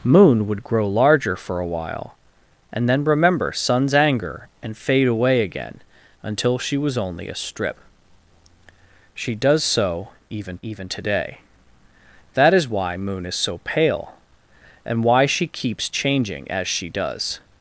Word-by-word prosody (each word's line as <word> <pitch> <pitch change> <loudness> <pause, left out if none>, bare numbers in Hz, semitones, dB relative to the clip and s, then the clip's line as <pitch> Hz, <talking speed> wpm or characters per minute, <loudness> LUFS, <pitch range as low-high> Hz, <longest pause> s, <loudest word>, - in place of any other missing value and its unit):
Moon 130 - +7
would 105 0 -5
grow 115 -6 0
larger 120 0 +4
for 90 0 -7
a 90 - -4
while, 80 -1 -7 0.6
and 120 +2 -1
then 130 +3 +2
remember 155 +3 +3
Sun's 135 +2 +1
anger, 145 -4 +2
and 110 -2 -8
fade 135 +3 +2
away 125 +1 +3
again, 95 -8 -7 0.5
until 125 +4 -1
she 140 +2 -3
was 140 -2 -2
only 90 -7 -5
a - - -10
strip. - - -5 1.4
She 120 - -5
does 145 +8 +3
so 85 -2 0 0.2
even 100 -5 -9
even 105 -5 -10
today. - - -4 0.9
That - - +6
is 170 -10 +3
why 95 -4 -3
Moon 95 -1 -7
is 90 - -5
so - - -1
pale, - - 0 0.7
and 115 0 -2
why 125 +3 +5
she 140 +6 +1
keeps 130 -7 -4
changing 125 - -1
as - - -3
she - - -2
does. - - -4
120 Hz, 145 wpm, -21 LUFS, 100-140 Hz, 1.4 s, Moon